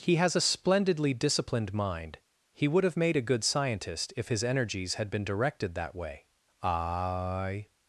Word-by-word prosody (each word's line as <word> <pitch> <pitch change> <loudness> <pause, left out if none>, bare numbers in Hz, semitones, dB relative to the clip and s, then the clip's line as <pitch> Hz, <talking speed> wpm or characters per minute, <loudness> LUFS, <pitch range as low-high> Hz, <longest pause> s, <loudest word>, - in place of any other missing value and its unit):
He 175 -1 +4
has 180 +1 +3
a 180 - +4
splendidly 185 -8 +3
disciplined 120 -5 0
mind. 85 -7 -4 0.4
He 145 - +1
would 185 +6 +4
have 185 -4 +1
made 165 -2 +3
a - - +2
good 120 -2 0
scientist 115 - 0
if - - -6
his 120 -1 0
energies 105 -8 -1
had 110 -3 -4
been 105 -1 -3
directed 105 - -2
that - - -6
way." - - -10 0.4
I 90 +4 -3
115 Hz, 165 wpm, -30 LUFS, 95-145 Hz, 0.4 s, He